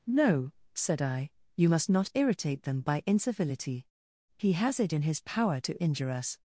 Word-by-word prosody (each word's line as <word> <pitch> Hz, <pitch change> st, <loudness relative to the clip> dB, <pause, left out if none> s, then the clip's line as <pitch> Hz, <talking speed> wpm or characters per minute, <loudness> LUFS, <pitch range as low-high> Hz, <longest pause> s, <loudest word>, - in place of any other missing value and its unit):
'No,' 215 Hz, -, +3 dB, 0.2 s
said 165 Hz, -5 st, 0 dB
I, 135 Hz, +1 st, -2 dB, 0.2 s
'you 170 Hz, -1 st, +5 dB
must 165 Hz, +1 st, +3 dB
not 195 Hz, 0 st, +3 dB
irritate 180 Hz, -, +1 dB
them 135 Hz, -2 st, -2 dB
by 150 Hz, +2 st, -1 dB
incivility: 180 Hz, -, -1 dB, 0.5 s
he 200 Hz, -3 st, +2 dB
has 250 Hz, +9 st, +1 dB
it 185 Hz, -9 st, +1 dB
in 150 Hz, -1 st, +1 dB
his 155 Hz, -1 st, -1 dB
power 215 Hz, -, 0 dB
to 130 Hz, -, -5 dB
injure 140 Hz, -5 st, 0 dB
us. 125 Hz, -1 st, -4 dB
160 Hz, 175 wpm, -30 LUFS, 135-205 Hz, 0.5 s, you